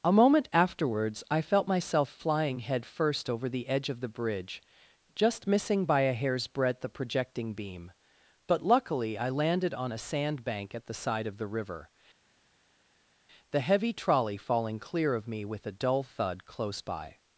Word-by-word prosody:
A 170 Hz, -, +5 dB
moment 255 Hz, +8 st, +8 dB
afterwards 120 Hz, -11 st, +2 dB
I 155 Hz, +2 st, +3 dB
felt 200 Hz, +4 st, +3 dB
myself 165 Hz, -7 st, +2 dB
flying 150 Hz, -5 st, -1 dB
head 125 Hz, -1 st, -3 dB
first 150 Hz, -5 st, -1 dB
over 120 Hz, +2 st, -2 dB
the 125 Hz, -1 st, -4 dB
edge 135 Hz, +1 st, 0 dB
of 135 Hz, -4 st, -5 dB
the 125 Hz, -, -4 dB
bridge, 105 Hz, -5 st, -5 dB, 0.5 s
just 225 Hz, +2 st, +2 dB
missing 200 Hz, -1 st, +2 dB
by 145 Hz, -5 st, +4 dB
a 135 Hz, -1 st, +3 dB
hair's 130 Hz, -1 st, -1 dB
breadth 125 Hz, -2 st, 0 dB
the -, -, -5 dB
projecting 125 Hz, -3 st, -3 dB
beam; 95 Hz, -4 st, -10 dB, 0.6 s
but 175 Hz, -2 st, +2 dB
luckily 145 Hz, -, +3 dB
I 120 Hz, +3 st, -1 dB
landed 165 Hz, +6 st, +1 dB
on 125 Hz, 0 st, -4 dB
a 110 Hz, -, -6 dB
sand 145 Hz, 0 st, -3 dB
bank 100 Hz, -3 st, -5 dB
at 115 Hz, 0 st, -10 dB
the 115 Hz, -, -7 dB
side 110 Hz, 0 st, -2 dB
of 100 Hz, -2 st, -8 dB
the 110 Hz, -, -5 dB
river, 100 Hz, -7 st, -7 dB, 1.6 s
the 145 Hz, -, +2 dB
heavy 200 Hz, -, +3 dB
trolley 110 Hz, -, +2 dB
falling 110 Hz, 0 st, -1 dB
clear 155 Hz, +3 st, 0 dB
of 110 Hz, -, -7 dB
me 110 Hz, -3 st, -6 dB
with 105 Hz, 0 st, -8 dB
a 105 Hz, -, -5 dB
dull 130 Hz, +7 st, +1 dB
thud 95 Hz, -8 st, -4 dB
close 105 Hz, -3 st, -6 dB
by. -, -, -8 dB
130 Hz, 175 wpm, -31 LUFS, 110-155 Hz, 1.6 s, moment